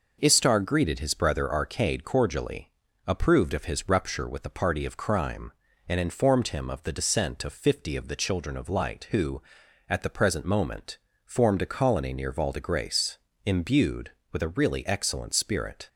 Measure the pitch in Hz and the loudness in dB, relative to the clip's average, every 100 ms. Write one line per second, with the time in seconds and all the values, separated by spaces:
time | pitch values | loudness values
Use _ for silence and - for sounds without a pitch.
0 | _ _ 147 - 147 107 95 156 87 71 | _ _ 4 6 6 4 4 2 2 0
1 | 73 - 78 76 67 76 73 - 101 65 | -2 2 2 2 0 0 -2 0 0 0
2 | - 135 110 - 60 - - _ _ _ | 0 0 2 0 -4 -8 -14 _ _ _
3 | - 92 - 170 80 78 - 78 - 92 | -6 0 4 6 4 -2 -4 -6 0 0
4 | - - 62 69 - - 95 76 67 - | 0 -8 -6 -8 -10 -2 0 0 -4 -6
5 | - 104 69 57 57 _ _ _ - 90 | -2 0 0 -6 -14 _ _ _ -4 -2
6 | 87 - 135 127 110 78 65 65 - - | -2 2 4 4 2 -4 -6 -6 -6 -4
7 | - - 80 64 73 - 147 - - 67 | -2 0 -2 -4 -10 0 0 0 -4 -6
8 | 64 - - 92 76 67 65 95 69 52 | -6 -6 -2 -2 -4 -8 -4 -2 -2 -6
9 | - 113 73 65 _ - _ _ _ 92 | -2 0 0 -4 _ -20 _ _ _ -4
10 | - - 104 82 73 104 76 52 - - | -4 2 2 2 0 0 0 -6 -12 -18
11 | _ _ _ - 117 98 92 - 131 95 | _ _ _ 2 4 4 -2 0 2 2
12 | 67 65 67 71 71 67 - 80 55 - | -2 -4 -4 -2 -2 -4 -2 -2 0 -2
13 | - - _ _ - 92 85 143 87 60 | -2 -8 _ _ -2 0 2 2 2 -2
14 | 60 _ _ 78 82 92 147 67 64 98 | -10 _ _ -4 -2 0 0 0 -2 -2
15 | - 69 57 - - 95 52 - - | -2 -4 -2 -4 -2 -4 -4 -10 -20